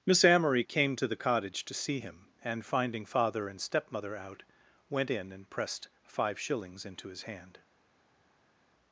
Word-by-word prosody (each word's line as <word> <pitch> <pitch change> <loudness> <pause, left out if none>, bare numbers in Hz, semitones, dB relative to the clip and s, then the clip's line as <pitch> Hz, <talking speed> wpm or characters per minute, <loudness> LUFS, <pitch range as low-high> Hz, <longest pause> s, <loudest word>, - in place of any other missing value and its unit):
Miss 185 -1 +8
Amory 160 -8 +8
came 140 -1 +3
to 120 - 0
the - - -2
cottage 115 -7 0
to 135 - -7
see 140 -1 -1
him, 100 -6 -13
and 115 -2 -3
finding 115 0 -1
father 110 -1 +1
and 100 -1 -12
stepmother 105 +2 -3
out, 95 -1 -12 0.5
went 135 -1 0
in 95 -4 -3
and 95 0 -17
pressed - - -4 0.2
five - - -2
shillings 95 +1 -4
into 95 -2 -11
his 95 -1 -10
hand. 95 -5 -12
110 Hz, 160 wpm, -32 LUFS, 95-130 Hz, 0.5 s, Miss